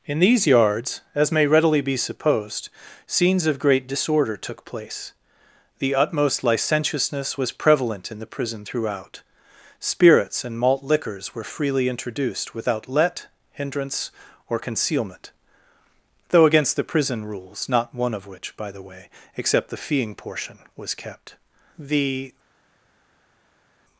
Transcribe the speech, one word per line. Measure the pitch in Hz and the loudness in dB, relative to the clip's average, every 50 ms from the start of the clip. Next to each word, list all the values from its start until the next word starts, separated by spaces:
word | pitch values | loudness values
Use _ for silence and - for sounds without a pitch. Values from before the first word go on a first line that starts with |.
| _ | _
In | - 143 156 | -4 2 4
these | 175 220 247 220 - | 4 6 6 4 6
yards, | 156 127 120 113 104 104 113 131 - - - _ _ _ | 6 6 8 6 6 2 -2 -4 -8 -10 -10 _ _ _
as | 147 151 147 | 0 0 2
may | 156 156 151 | 4 2 4
readily | 143 151 160 160 160 151 147 | 6 6 6 6 4 2 2
be | 135 135 135 | 0 0 -2
supposed, | 123 - - 113 _ - 156 139 113 104 107 - - - - _ - - - - - _ | -2 -4 -6 -8 _ 2 2 2 2 0 -4 -10 -10 -10 -12 _ -20 -20 -20 -20 -20 _
scenes | - - - 175 185 190 185 160 | -6 -2 0 2 2 2 2 2
of | 160 143 131 | 0 0 2
great | 135 143 135 135 131 | 2 4 2 2 0
disorder | 123 135 - - - 156 151 135 113 107 | -4 -6 -4 -2 0 2 2 2 0 -2
took | - - - 120 - _ | -6 -8 -12 -12 -14 _
place. | - - 113 107 107 - - - - _ _ _ _ _ _ _ _ _ _ _ _ _ _ | -12 -10 -10 -10 -10 -12 -12 -12 -14 _ _ _ _ _ _ _ _ _ _ _ _ _ _
The | 135 135 135 | -4 -2 2
utmost | 135 147 175 175 147 147 143 - - - | 2 0 2 2 2 2 2 2 2 2
licentiousness | 120 113 113 - - 156 151 147 - - 139 - - 147 139 139 - - | 2 2 2 2 0 0 0 0 -2 -2 -2 -4 -2 -4 -6 -6 -6 -4
was | - 131 - | -4 -4 -4
prevalent | - - - 156 151 135 131 113 107 95 92 - | -4 2 4 4 4 6 4 -4 -4 -6 -8 -12
in | 110 104 | -12 -12
the | 110 | -12
prison | _ - - 127 110 113 107 | _ -6 -6 -6 -6 -6 -10
throughout. | 104 - - 123 113 107 101 95 92 - - - _ _ _ _ _ _ _ - - - _ _ | -12 -6 -4 -4 -4 -4 -4 -6 -10 -16 -20 -20 _ _ _ _ _ _ _ -20 -20 -20 _ _
Spirits | - - - _ 180 170 156 120 101 - - - - | -6 -6 0 _ 8 8 8 8 4 0 -6 -8 -6
and | 123 113 117 | -6 -4 0
malt | 120 127 135 135 139 | 2 2 2 0 0
liquors | 135 151 151 - 120 101 95 - - - | 0 0 0 0 -6 -8 -8 -10 -10 -10
were | 120 107 | -10 -10
freely | - - - 151 139 135 135 127 127 | -10 -6 -4 -2 0 0 0 0 0
introduced | 123 - - 123 110 143 139 120 98 - - - - | -2 -4 -8 -8 -4 -2 -2 -2 -2 -4 -8 -8 -8
without | 113 113 127 113 110 - 127 | -4 -2 -2 -2 -2 -4 -2
let, | 131 147 165 180 - - - _ _ _ _ _ | 0 0 0 0 -2 -8 -18 _ _ _ _ _
hindrance, | _ - 143 139 131 143 139 139 - - - - _ - - - - _ _ _ | _ -8 -8 -6 -6 -6 -6 -4 -6 -8 -8 -10 _ -20 -20 -20 -20 _ _ _
or | 117 | -4
concealment, | 113 - 127 113 - - - 160 135 113 95 87 _ - - _ _ _ _ _ _ _ _ _ _ _ _ _ _ _ _ _ _ _ _ | -4 -2 -4 -4 -4 -2 -2 -2 -2 -2 -4 -10 _ -20 -20 _ _ _ _ _ _ _ _ _ _ _ _ _ _ _ _ _ _ _ _
though | - 175 160 | 6 6 6
against | 151 151 156 143 - - | 8 6 4 4 2 0
the | - 131 | -2 -4
prison | - - 160 139 - 127 110 107 | 0 0 0 0 0 -4 -6 -6
rules | 107 107 95 92 92 98 - - - | -8 -8 -10 -10 -12 -12 -12 -4 0
not | 131 120 120 - - | 0 0 0 -2 -4
one | 120 123 123 117 | -4 -4 -2 -2
of | 101 95 | -6 -8
which, | 101 95 90 - - _ | -12 -14 -12 -14 -14 _
by | - 107 101 | -10 -10 -10
the | 95 98 | -10 -12
way, | 95 98 92 92 95 _ - - - _ _ | -16 -16 -18 -20 -20 _ -20 -20 -20 _ _
(except | - 117 - - 120 - _ | -6 -2 2 2 2 2 _
the | 120 | -10
feeing | - - - 151 139 120 107 101 | -10 -4 -2 -2 -2 -2 -4 -8
portion) | - - 107 95 - - - 107 - - - _ | -12 -12 -10 -10 -10 -12 -12 -14 -20 -20 -20 _
was | - 104 95 - | -12 -10 -8 -10
kept. | - - 107 98 _ _ - - _ _ _ _ _ _ _ _ - | -8 -10 -14 -14 _ _ -20 -20 _ _ _ _ _ _ _ _ -18
The | 147 139 151 147 139 139 135 131 135 131 _ _ _ _ _ _ _ _ _ _ _ _ _ _ _ _ _ _ _ _ _ _ _ _ _ _ _ _ _ _ _ _ _ | -4 0 0 0 0 0 -2 -6 -8 -10 _ _ _ _ _ _ _ _ _ _ _ _ _ _ _ _ _ _ _ _ _ _ _ _ _ _ _ _ _ _ _ _ _